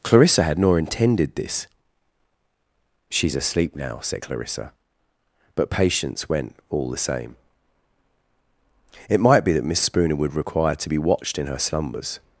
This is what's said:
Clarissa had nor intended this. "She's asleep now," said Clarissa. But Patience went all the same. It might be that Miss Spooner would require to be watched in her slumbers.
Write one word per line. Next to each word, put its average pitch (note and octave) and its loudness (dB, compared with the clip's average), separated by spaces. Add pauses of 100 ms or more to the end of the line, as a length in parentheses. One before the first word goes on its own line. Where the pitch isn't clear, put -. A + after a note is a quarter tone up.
Clarissa A#2+ 6
had D#2 0
nor F#2 4
intended F2+ 0
this. - -8 (1400)
"She's - 0
asleep E2+ -2
now," C2 -8
said - -8
Clarissa. A#1 -10 (800)
But - -2
Patience - -2
went C#2+ -4 (100)
all C2+ -4
the B1+ -6
same. A#1+ -6 (1700)
It G#2 2
might A#2+ 6
be F2+ 2
that C#2 0
Miss E2 -2
Spooner E2 2
would D2 -2
require D#2 0
to - -10
be D#2 0
watched - 0
in C#2+ -4
her C2+ -6
slumbers. C#2 -6 (220)